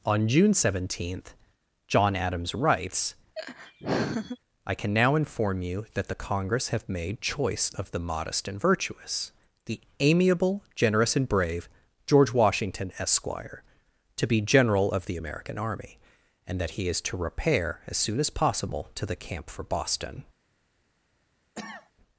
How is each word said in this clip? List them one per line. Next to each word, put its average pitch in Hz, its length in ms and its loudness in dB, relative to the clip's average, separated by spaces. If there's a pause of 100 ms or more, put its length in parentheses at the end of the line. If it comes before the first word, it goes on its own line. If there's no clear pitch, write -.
On 107 240 2
June 185 280 6
seventeenth, 92 800 -2 (520)
John 101 280 4
Adams 90 400 -4
writes: 107 580 0 (1500)
"I 98 120 -4
can 104 180 -2
now 123 220 4
inform 104 440 0
you 90 360 -4
that 98 120 -2
the 95 60 -6
Congress 98 540 -2
have - 200 -2
made 92 320 -4
choice - 540 -2
of - 160 -6
the - 80 -6
modest 82 500 -4
and 98 140 -6
virtuous, - 720 -2 (340)
the 113 140 -6 (180)
amiable, 185 640 4 (140)
generous 110 400 4
and 135 120 2
brave 85 400 0 (380)
George 139 260 8
Washington, 101 680 2
Esquire, - 640 -4 (540)
to 123 100 0
be 117 120 4
General 104 520 4
of 95 140 -2
the 87 120 -6
American 80 420 -8
army, 107 400 -8 (480)
and 92 140 -4
that 85 120 -2
he 90 180 -2
is 82 100 -2
to - 160 -6
repair, 87 680 -2
as - 100 -8
soon 110 240 -2
as 151 100 0
possible, - 640 -2
to - 120 -6
the 92 100 -4
camp - 340 -12
for - 140 -12
Boston. - 600 -6 (1900)